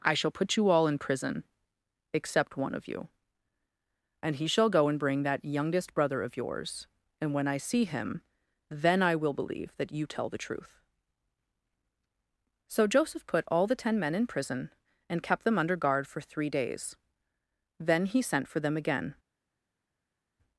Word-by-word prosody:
I 155 - +5
shall 155 +1 +2
put 195 +6 0
you 210 -3 +5
all 165 -2 +7
in 150 -1 +1
prison, 135 -2 -3 0.7
except - - 0
one - - -2
of - - -7
you; - - -8 1.1
and 155 -2 -1
he 155 - -2
shall 225 +8 +5
go 160 -9 +5
and 150 0 +1
bring 140 -1 +1
that 140 -2 -1
youngest 155 +5 -1
brother 140 -4 +1
of 120 - -7
yours; - - -6 0.3
and 150 -2 -1
when 140 0 +1
I 140 0 0
see 235 - +1
him, 160 -8 -6 0.4
then 170 +5 +3
I 175 -2 +5
will 155 -2 0
believe - - -7
that - - -4
you 150 0 -4
tell - - -4
the - - -9
truth." - - -9 1.9
So 220 -1 +3
Joseph 310 - +2
put 170 -2 +1
all 170 +4 +3
the 260 - +2
ten 220 -3 0
men 150 -2 0
in 230 +5 +2
prison, 135 - -5 0.4
and 170 -1 -3
kept 180 +1 0
them 225 -3 +3
under 165 +4 +2
guard 140 -4 +1
for 160 - -9
three 150 0 -4
days; - - -3 0.8
then 165 +3 +3
he 255 +7 +2
sent 140 - 0
for 160 - -3
them 150 -1 0
again. 155 - -2
155 Hz, 170 wpm, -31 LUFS, 145-185 Hz, 1.9 s, all